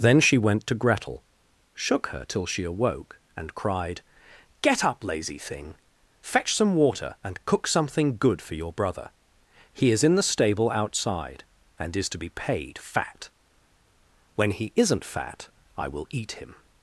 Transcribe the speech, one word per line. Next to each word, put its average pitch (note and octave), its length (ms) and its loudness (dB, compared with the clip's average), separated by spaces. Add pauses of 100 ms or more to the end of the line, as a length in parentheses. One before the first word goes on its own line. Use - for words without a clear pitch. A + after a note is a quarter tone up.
Then A#2+ 180 8
she D3 200 6
went G#2 260 2
to - 80 -2
Gretel, A2+ 480 0 (540)
shook - 320 -2
her C2 200 -10
till F#2 200 -4
she - 160 -4
awoke, F2 560 -4 (180)
and - 160 -10
cried: F2+ 480 -4 (640)
'Get C4+ 200 2
up, - 200 0
lazy D#2+ 340 -6
thing, C#2+ 380 -12 (440)
fetch - 360 -2
some G#3 180 4
water, B2 400 2 (100)
and F#2+ 220 -10
cook - 220 0
something D3 500 0
good G#2+ 240 2
for - 140 -10
your E2 180 -6
brother, - 380 -4 (640)
he B2+ 160 4
is A2 120 4
in D#3+ 120 6
the G3 80 2
stable A2 480 2
outside, F#2 720 -4 (340)
and E2+ 180 -6
is F#2+ 140 -2
to - 80 -6
be E2+ 120 -8
paid D#2+ 500 -6
fat. - 520 -6 (1080)
When G#2 140 2
he A2 260 -6
isn't A3 260 4
fat, - 460 -10 (280)
I C#2 120 -4
will D2 220 -8
eat A#2 220 -6
him. - 220 -14 (280)